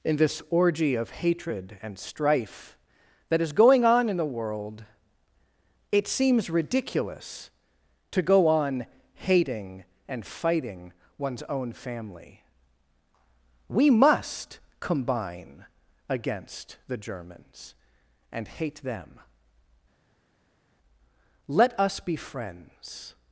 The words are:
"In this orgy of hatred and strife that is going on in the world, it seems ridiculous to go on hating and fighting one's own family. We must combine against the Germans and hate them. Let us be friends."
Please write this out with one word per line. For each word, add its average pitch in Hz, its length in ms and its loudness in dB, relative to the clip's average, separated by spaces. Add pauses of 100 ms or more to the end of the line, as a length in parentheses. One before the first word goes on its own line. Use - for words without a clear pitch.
"In 156 140 0
this 147 320 2
orgy 165 460 2
of 113 160 -4
hatred 113 680 -4
and 104 180 -10
strife - 760 -2 (520)
that 160 120 2
is 156 120 -2
going 240 320 8
on 240 240 4
in 190 80 -2
the 151 160 -2
world, 110 520 -6 (1040)
it 202 160 2
seems 254 420 2
ridiculous 156 1000 -2 (580)
to 185 120 0
go 185 260 6
on 139 400 0 (260)
hating 110 680 0 (240)
and 120 180 -8
fighting 113 680 -4 (260)
one's 135 260 -6
own 131 280 -4
family. 107 720 -12 (1300)
We 285 200 4
must 240 680 4 (200)
combine 101 880 -4 (440)
against 110 680 -6 (100)
the 131 100 -4
Germans 90 800 -14 (560)
and 113 160 -6
hate - 340 -8
them. 110 380 -10 (2250)
Let 226 300 4
us 196 220 0
be 165 160 -4
friends." - 1000 -12 (160)